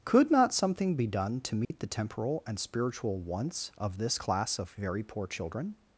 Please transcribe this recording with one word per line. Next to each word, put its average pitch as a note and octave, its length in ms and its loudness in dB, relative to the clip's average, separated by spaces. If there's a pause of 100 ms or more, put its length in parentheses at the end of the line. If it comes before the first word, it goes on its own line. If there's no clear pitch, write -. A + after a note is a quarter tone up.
Could D4 280 6
not C4 200 6
something F#3+ 440 2
be B2 100 2
done G#2 360 0
to - 140 -4
meet A2 240 -2
the - 60 -4
temporal A2 640 -4
and G#2+ 120 -4
spiritual A#2 600 -2
wants F2+ 580 -4
of G2 220 -2
this A#2 180 0
class G2+ 420 0
of F2+ 140 -6
very G2+ 320 -2
poor G#2 240 -6
children? A#2+ 480 -6 (220)